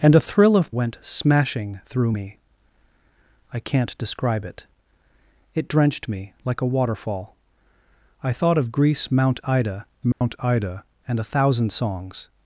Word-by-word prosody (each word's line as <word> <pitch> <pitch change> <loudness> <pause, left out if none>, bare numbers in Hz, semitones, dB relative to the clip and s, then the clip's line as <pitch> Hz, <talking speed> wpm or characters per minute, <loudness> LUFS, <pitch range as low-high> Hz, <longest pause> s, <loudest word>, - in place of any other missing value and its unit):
And 150 +1 +9
a - - +11
thrill 210 +4 +6
of 170 -10 +1
went 120 -1 -3
smashing 130 -9 +1
through 120 -3 0
me. 105 -1 -5 1.2
I 120 - -3
can't 125 0 -1
describe 115 -1 -2
it. - - -13 0.9
It 160 - -3
drenched 145 -5 +2
me 100 -2 -8
like 125 -1 -3
a 130 - 0
waterfall. 115 -6 -3 0.8
I 130 -2 -1
thought 170 +5 +2
of 120 -6 0
Greece 145 +2 +2
Mount 130 -1 +2
Ida 115 -6 -1 0.2
Mount 120 -1 0
Ida 105 -6 -1 0.2
and 120 -2 -1
a 110 - -3
thousand 130 -3 +2
songs! 95 -4 -5
125 Hz, 145 wpm, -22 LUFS, 110-135 Hz, 1.2 s, a